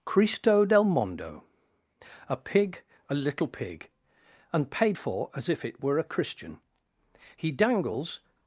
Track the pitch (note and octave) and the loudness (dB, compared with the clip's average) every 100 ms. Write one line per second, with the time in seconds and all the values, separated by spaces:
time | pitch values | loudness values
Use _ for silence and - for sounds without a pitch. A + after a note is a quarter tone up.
0 | - F#3+ G#3+ - A3+ G#3 G3+ G#3 G#3 D#3 | 2 2 4 2 4 4 6 4 4 2
1 | G2+ E2+ E2 D2+ _ _ _ _ _ _ | 0 -4 -10 -12 _ _ _ _ _ _
2 | - - - C3+ - G3+ G3+ F3 _ _ | -20 -20 -8 -6 2 2 2 -4 _ _
3 | _ C#3+ C#3 C#3 D3 - G2+ E2 - _ | _ -2 -2 -2 -4 -4 -10 -10 -16 _
4 | _ _ _ _ _ E3 C3+ - A3+ F#3 | _ _ _ _ _ -2 -2 0 0 0
5 | - F#2+ - - - D#3+ A#2+ - C3+ D3 | -4 -4 -6 -6 -4 -4 -4 -6 -2 -2
6 | D#3 - D3+ - D#2 D#2 _ _ _ _ | -2 -4 -4 -8 -16 -18 _ _ _ _
7 | _ _ - - D#3+ C3 G#3+ A3+ B2 A2 | _ _ -20 -6 -6 2 2 2 0 -4
8 | E3 - _ _ | -6 -12 _ _